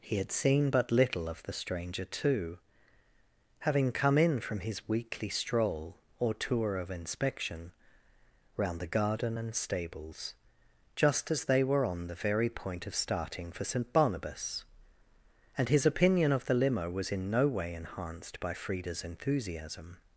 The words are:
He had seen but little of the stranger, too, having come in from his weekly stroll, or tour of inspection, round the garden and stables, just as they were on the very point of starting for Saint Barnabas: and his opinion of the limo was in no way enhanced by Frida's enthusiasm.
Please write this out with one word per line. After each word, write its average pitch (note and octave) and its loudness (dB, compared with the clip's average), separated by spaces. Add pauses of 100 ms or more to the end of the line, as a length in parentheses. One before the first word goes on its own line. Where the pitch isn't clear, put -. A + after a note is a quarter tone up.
He - -4
had F#2+ -4
seen C#3 4
but C3 2
little A#2 4
of E2+ -8
the - -8
stranger, F2+ -6
too, F#2 -2 (1000)
having C#3 2
come C#3 4
in D#3 4
from G#2+ -4
his G#2 -6
weekly A2 -2
stroll, F2+ -2 (220)
or A2+ 2
tour A2 0
of F#2 -4
inspection, E2+ -4 (880)
round F2+ 0
the E2+ -6
garden A2 0
and A2+ -6
stables, E2 -6 (640)
just - 2
as D#3 -2
they C3+ 4
were C3+ 4
on F2 -2
the E2+ -8
very G#2+ 2
point F2+ -6
of - -8
starting F2 -4
for - -6
Saint - -2
Barnabas: G2 0 (960)
and B2+ 2
his C3+ 4
opinion E3+ 6
of C3 2
the C3 2
limo B2 2
was F#2 -2
in F#2+ -2
no B2+ 4
way F2 -2
enhanced E2 -8
by F2 -4
Frida's F2+ -4
enthusiasm. E2+ -4 (180)